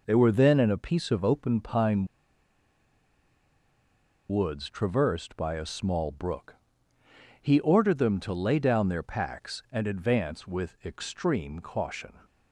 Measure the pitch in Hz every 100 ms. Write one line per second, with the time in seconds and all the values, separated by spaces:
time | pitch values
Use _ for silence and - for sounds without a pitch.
0 | - 113 120 104 135 147 113 98 - 170
1 | - 104 98 147 127 113 - 117 110 101
2 | 95 _ _ _ _ _ _ _ _ _
3 | _ _ _ _ _ _ _ _ _ _
4 | _ _ - 101 87 73 - - 101 107
5 | 143 85 - - 80 80 80 - 95 87
6 | 78 73 87 73 - - _ _ _ _
7 | _ - - _ - 143 151 196 208 143
8 | 117 95 - 90 101 151 131 117 98 85
9 | - 117 76 64 - - _ 110 104 98
10 | 101 120 80 - - 92 90 _ 87 -
11 | - - 180 127 71 80 - - 78 -
12 | - - _ _ _